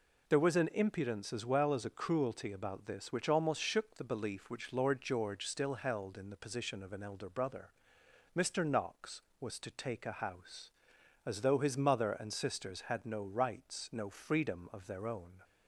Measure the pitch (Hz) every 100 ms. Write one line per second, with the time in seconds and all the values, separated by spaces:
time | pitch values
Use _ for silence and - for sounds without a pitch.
0 | _ _ _ 147 170 170 160 190 208 175
1 | 123 107 98 117 117 135 147 135 110 -
2 | - 165 127 - 107 98 101 95 104 98
3 | - 127 - 156 160 151 - 214 - -
4 | 120 113 107 98 - - - 123 135 131
5 | - 123 107 101 - - 139 131 135 110
6 | 98 98 98 101 110 120 - 101 95 98
7 | 101 98 98 127 131 98 98 _ _ _
8 | - - _ 170 180 - 156 127 87 -
9 | - - _ _ 120 - 113 - 135 113
10 | 120 98 104 90 - - - _ _ _
11 | - _ - 101 131 139 143 131 143 127
12 | 110 98 110 - 139 - 98 92 - 117
13 | 113 107 98 104 127 101 - - - 117
14 | 101 - - 156 135 87 87 98 90 95
15 | 113 110 87 92 - _